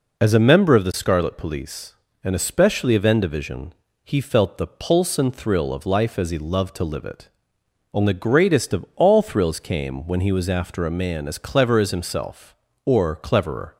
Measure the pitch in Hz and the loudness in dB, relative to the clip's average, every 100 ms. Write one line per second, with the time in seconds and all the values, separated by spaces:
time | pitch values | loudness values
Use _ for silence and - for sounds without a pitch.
0 | _ _ 110 110 117 175 185 117 92 - | _ _ 2 6 6 6 6 4 4 -4
1 | - 92 82 - 85 73 69 - - _ | 0 0 0 -6 -8 -8 -10 -16 -18 _
2 | _ _ 95 92 - - 202 - 131 110 | _ _ -6 -4 -4 2 2 2 0 2
3 | 107 110 90 76 71 64 76 - _ _ | 4 2 0 -4 -8 -12 -12 -18 _ _
4 | - 143 - 120 95 - 85 _ - 170 | -6 -6 0 2 2 -2 -8 _ 0 0
5 | 180 - 131 - 113 92 67 69 95 98 | 2 -2 -2 -2 -2 -2 -2 -6 -2 0
6 | 113 - 87 82 78 95 92 - 85 73 | 0 -2 -4 -4 -4 -4 -4 -6 -6 -6
7 | - - - _ _ _ _ _ _ 101 | -10 -14 -20 _ _ _ _ _ _ 0
8 | 101 90 110 143 196 143 - 92 - - | 0 0 2 2 4 2 0 -6 -6 2
9 | 180 220 - 113 85 78 - 82 67 67 | 4 4 2 0 0 -2 -6 -6 -4 -8
10 | 80 90 98 95 87 90 90 - 82 87 | -4 -2 0 0 -2 -4 -4 -6 -4 -2
11 | 90 80 73 - - 139 123 113 98 90 | -4 -4 -6 -10 -4 0 2 2 2 -2
12 | - 85 50 - - _ _ _ - 120 | -6 -8 -8 -14 -20 _ _ _ 0 2
13 | 85 78 - 113 80 58 50 | 0 -4 0 0 0 -10 -10